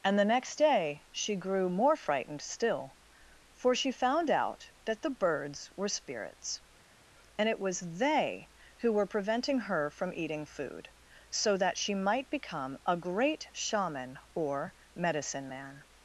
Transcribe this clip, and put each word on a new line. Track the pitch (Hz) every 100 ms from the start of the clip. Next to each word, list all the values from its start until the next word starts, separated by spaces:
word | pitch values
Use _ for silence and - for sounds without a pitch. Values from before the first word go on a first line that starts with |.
And | 196 202
the |
next | 202 247 -
day | - 302 240 156 147 -
she | - -
grew | 202 190 196 185
more | 180 269
frightened | 311 - 143 - 147
still, | - - 233 143 131 - - - - - -
for | - 247
she | 247 269
found | 233 254 302 311
out | 165 107 - - -
that | - 220
the | 320
birds | 254 180 147 147 143 -
were | - 202
spirits, | - - 120 92 - - - - - - - - - - -
and | 220
it | -
was | 196 180 175 170
they | 277 302 147 92 - - - -
who | 233
were | 208 196
preventing | 214 196 226 247 269
her | 202 175 147
from | - 185
eating | 170 160 151 147
food, | - 135 80 - - - - -
so | - 226 190
that | 185 -
she | - 196
might | 190 247 262
become | 294 - 160 131 135 -
a | 175
great | 175 185 285 311 -
shaman | - - 214 180 139 127 135 - 175
or | 151 139 160 - -
medicine | - 175 156 135 139 135
man. | 131 139 139 - -